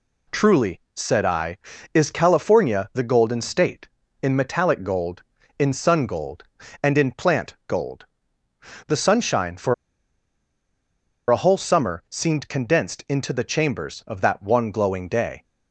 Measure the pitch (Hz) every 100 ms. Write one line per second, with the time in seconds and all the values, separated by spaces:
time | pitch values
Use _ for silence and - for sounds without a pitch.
0 | _ _ _ - 214 170 104 85 _ -
1 | - 117 92 85 82 87 - - - 160
2 | 147 - 175 165 - 220 160 98 98 123
3 | 120 123 113 120 - - 175 - - _
4 | _ _ 139 135 131 165 180 143 98 92
5 | 87 90 _ _ _ - 139 131 - 170
6 | 117 85 71 73 - _ - - 143 143
7 | 135 - 185 143 78 _ - 95 64 67
8 | - _ _ _ _ _ - - - 151
9 | - 226 - 113 90 92 - 123 _ _
10 | _ _ _ _ _ _ _ _ _ _
11 | _ _ - 120 175 190 - 175 104 82
12 | _ - 165 151 - 139 113 160 95 -
13 | - 139 131 127 113 - 156 87 73 -
14 | - 104 104 - 98 120 113 107 101 95
15 | 90 117 90 67 _ _ _